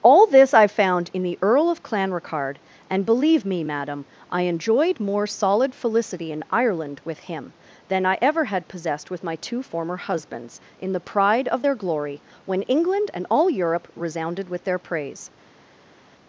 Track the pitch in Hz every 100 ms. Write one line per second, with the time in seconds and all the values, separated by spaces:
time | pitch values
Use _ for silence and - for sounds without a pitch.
0 | 240 311 427 269 269 233 208 - 190 180
1 | 170 185 180 - 196 254 339 330 - 226
2 | 233 180 - 156 135 139 _ - - 190
3 | 190 240 302 320 190 180 156 147 143 143
4 | 139 - - 180 180 170 220 233 339 359
5 | 202 202 208 - 196 208 262 - 233 220
6 | 226 165 165 156 - 214 247 170 147 143
7 | - 156 - 160 147 - - - _ 190
8 | 185 190 262 311 240 196 - 180 165 147
9 | - 180 175 160 - 240 262 165 165 175
10 | - 170 - 123 120 - - - 190 185
11 | - 202 196 233 247 254 277 262 185 156
12 | 147 143 - - - 190 - 277 339 392
13 | 415 - 185 240 359 226 170 170 - -
14 | 165 160 160 175 180 180 - 180 - 165
15 | 139 - - _ - - - _ - -
16 | - _